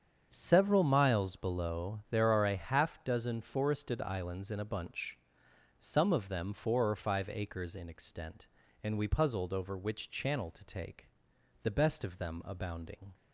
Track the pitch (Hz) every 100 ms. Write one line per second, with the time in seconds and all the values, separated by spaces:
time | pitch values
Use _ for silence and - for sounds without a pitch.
0 | _ _ _ - - 170 202 202 156 139
1 | 139 110 95 - 95 90 85 82 90 107
2 | - 110 113 110 104 98 - 135 156 -
3 | - 123 120 113 - 135 143 143 - 117
4 | 95 95 87 90 98 104 104 98 85 -
5 | - - _ _ _ _ _ _ - 147
6 | 190 151 98 92 90 104 113 123 107 104
7 | - 98 95 104 104 92 87 87 85 80
8 | - - 80 - - _ _ _ 107 107
9 | 107 - 156 110 90 95 92 95 98 110
10 | - - 135 143 85 - - 92 90 -
11 | - _ _ _ _ _ 110 104 156 -
12 | 98 90 85 82 80 92 92 85 82 -
13 | 98 92 _